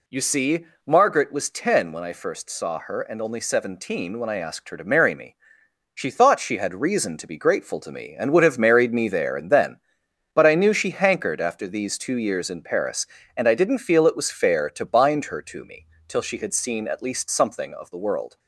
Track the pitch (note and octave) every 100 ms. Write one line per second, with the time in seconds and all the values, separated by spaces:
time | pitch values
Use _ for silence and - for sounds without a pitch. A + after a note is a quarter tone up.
0 | _ C3 - C#3+ C3+ E3 E3 _ - D#3+
1 | G3+ D#3+ C#3 C#3+ - - A#3 F#3 F2 D#2+
2 | F2 E2+ F#2 D#2+ - - F#2 D#2 - G2+
3 | - A2 A2 A2+ - A#2+ G2+ F#2 - G#3+
4 | F2+ A2+ A2+ G#2 E2 - - E2 E2 D3
5 | C3+ C#2+ A#1+ _ _ _ _ _ _ -
6 | C3+ - C4 B3 - G#2 F#2+ F#2 D3+ G3+
7 | F#2+ D#2 - D#2 D#2 - - D#2+ - C2
8 | A#1 - A#2+ E3+ D#3+ B2+ A2 A#2+ B2 A#2
9 | A2+ F2+ C2+ C#2 E2 C#3 D2 B1 _ _
10 | _ _ _ - D#3 D#3 G#3 G#3 G3 -
11 | F#3+ F3+ F#2+ D2+ E2+ - G2 G#2 G2+ -
12 | - B2+ G#2+ F#2 E2+ E2+ - G#2+ C2+ -
13 | - - _ - A#2 A#2 F#3+ C4 - E3
14 | D#3+ - - - G2 D#2+ D2 - E2 A2+
15 | C#3 D3+ - D#2 - - A#1+ - _ _
16 | _ B2+ - A#2 G#2+ - - A2+ A2 -
17 | C3 B2 - - B2 - C#2 - - F2
18 | G2+ D#2+ A1+ _